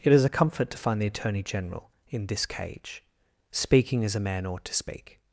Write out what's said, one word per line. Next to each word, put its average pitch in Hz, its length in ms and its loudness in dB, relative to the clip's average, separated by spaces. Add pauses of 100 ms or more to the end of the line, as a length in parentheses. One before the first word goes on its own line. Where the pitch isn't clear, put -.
It 147 80 6
is 139 140 8
a 135 40 4
comfort - 440 0
to - 60 -12
find 110 240 0
the 107 60 2
attorney 101 360 -2
general, 92 480 -8 (180)
in 107 180 -6
this 104 180 -4
cage, - 580 -10 (480)
speaking 123 540 2
as 101 100 -2
a 104 60 -2
man 95 260 -2
ought 90 180 -8
to - 80 -10
speak. - 460 -8 (140)